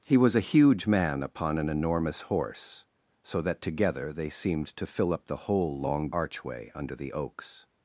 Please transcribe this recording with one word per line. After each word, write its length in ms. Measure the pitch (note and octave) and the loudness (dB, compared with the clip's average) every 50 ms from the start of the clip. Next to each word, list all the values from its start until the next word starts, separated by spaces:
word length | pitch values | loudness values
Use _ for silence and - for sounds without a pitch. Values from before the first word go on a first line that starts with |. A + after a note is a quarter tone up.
| _ | _
He 140 | - C#3+ | 4 6
was 180 | B2 B2+ A#2+ G#2 | 6 6 6 6
a 60 | A#2 | 4
huge 460 | F#2+ - - D3+ D3 C#3+ B2+ F#2 - | 0 4 6 8 8 8 6 4 2
man 360 | G#2+ G#2 G2 F2+ D#2 C#2+ C#2 C2+ | 2 4 4 4 2 0 -2 -4
upon 340 | C2+ _ - F2 D#2 D#2 | -6 _ -4 -2 0 0
an 120 | D#2 D#2 D#2 | 0 0 0
enormous 520 | D#2 D2+ D#2+ E2 E2+ E2+ E2 D#2 D2+ - | 0 0 0 0 0 0 0 -2 -4 -6
horse, 640 | - - G#2 E2+ C2+ G#1 - - - - - - _ _ _ _ _ _ _ _ _ | -6 -2 -2 -2 -2 -4 -8 -12 -16 -16 -18 -20 _ _ _ _ _ _ _ _ _
so 180 | - - F2+ | -6 -4 -2
that 200 | D#2+ F2 E2 _ | -2 -2 -4 _
together 500 | - F#2+ D#2+ D#2 G#2 F2+ C2+ C2 C2+ D2+ | -4 -6 0 0 0 0 0 -4 -8 -8
they 180 | D2+ D#2+ D#2+ D2+ | -6 -6 -6 -6
seemed 380 | - - - G2 E2+ D#2 D2+ - - | -8 -4 -2 0 0 0 -2 -6 -6
to 100 | - F#2+ | -8 -8
fill 280 | - - - G2+ F2 | -6 -2 -2 0 0
up 140 | E2+ - _ | 0 -4 _
the 100 | - D2+ | -10 -10
whole 420 | - - - G2+ G2 F2 D#2 C#2+ | -8 -2 -2 0 0 0 0 -2
long 320 | C#2 C#2 C2+ C#2+ D2+ D2+ C#2+ | -4 -2 -2 -2 -2 -2 -2
archway 600 | D#2 E2+ D#2+ D2+ - - - C2+ B1 A#1+ G#1+ - - | -2 -4 -4 -4 -6 -10 -10 -10 -10 -10 -12 -12 -10
under 200 | C#2+ C#2+ B1 B1+ | -10 -8 -8 -8
the 180 | B1 C#2 C2+ | -8 -10 -8
oaks. 540 | - D2 C#2+ - _ - - - - - - _ _ _ | -6 -6 -6 -8 _ -14 -16 -16 -18 -20 -20 _ _ _